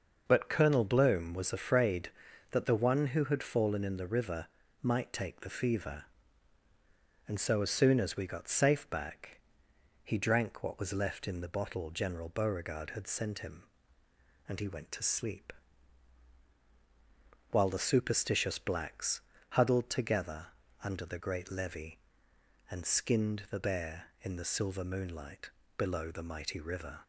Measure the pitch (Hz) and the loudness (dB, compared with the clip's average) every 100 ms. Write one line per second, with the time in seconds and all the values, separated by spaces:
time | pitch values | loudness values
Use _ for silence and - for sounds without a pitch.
0 | _ _ - 123 - - 151 139 101 123 | _ _ 4 4 4 4 6 6 4 6
1 | 139 92 82 85 92 - - 127 117 90 | 6 4 0 -4 -4 -4 2 4 4 0
2 | - - - - _ 127 - 110 123 135 | -6 -14 -20 -20 _ -2 2 4 4 4
3 | 143 147 135 139 - 120 107 104 101 92 | 2 0 0 0 0 2 2 2 -2 -2
4 | 92 117 107 85 - _ _ _ 123 120 | 0 -2 0 -4 -6 _ _ _ 0 0
5 | - - 95 - 92 - 123 113 69 73 | -2 -6 -6 -6 -12 -2 0 0 -2 -10
6 | - - _ _ _ _ _ _ _ _ | -14 -20 _ _ _ _ _ _ _ _
7 | _ _ - 104 - 107 101 - 131 131 | _ _ -6 -2 2 2 2 6 6 6
8 | 95 - 95 85 - - 143 147 - 78 | 2 -2 -4 -6 -4 4 4 4 0 -4
9 | 76 - - - _ _ _ _ _ _ | -4 -10 -18 -20 _ _ _ _ _ _
10 | - 107 113 113 107 - - - 98 101 | -4 0 4 2 2 -4 -6 -4 -4 0
11 | 98 - - 90 85 101 101 95 80 82 | -2 -2 -6 -6 -4 -4 -2 -4 -6 -2
12 | 98 87 82 110 107 90 82 78 78 110 | -2 -2 -4 -2 0 0 -4 -6 -6 -8
13 | 98 - 107 101 82 78 - _ _ - | -6 -4 -4 -4 -8 -12 -20 _ _ -20
14 | _ _ _ _ - 95 101 82 76 - | _ _ _ _ -8 -6 -4 -6 -10 -4
15 | - - 113 - - - _ _ - - | -2 -2 -4 -6 -12 -18 _ _ -20 -20
16 | - - - - _ _ _ _ _ _ | -20 -20 -20 -20 _ _ _ _ _ _
17 | _ - - - _ 110 98 92 - 131 | _ -20 -20 -20 _ 4 4 2 2 2
18 | - 117 - 107 - - - 87 76 - | 2 -2 0 0 0 -2 -2 -2 -4 -4
19 | - - - - _ - 123 123 120 - | -4 -4 -8 -20 _ 4 6 4 2 -4
20 | 113 104 87 78 85 - _ - 104 92 | 0 0 0 -10 -12 -20 _ -8 -6 -4
21 | 87 87 98 92 90 92 92 80 80 - | -6 -6 -4 -4 -4 -4 -4 -6 -10 -14
22 | _ _ _ _ _ _ - 90 - - | _ _ _ _ _ _ -10 -6 -2 -2
23 | - 113 107 104 101 101 104 92 80 85 | 4 4 4 -2 -4 -4 -2 -2 -4 -10
24 | - _ 104 90 87 - 101 95 90 95 | -16 _ -6 -6 -4 -2 -2 -2 -4 -2
25 | 90 82 71 - - _ _ - 95 85 | -4 -6 -10 -12 -16 _ _ -4 -2 0
26 | 80 80 85 80 76 82 78 90 76 76 | -4 -6 -6 -6 -6 -8 -6 -6 -6 -12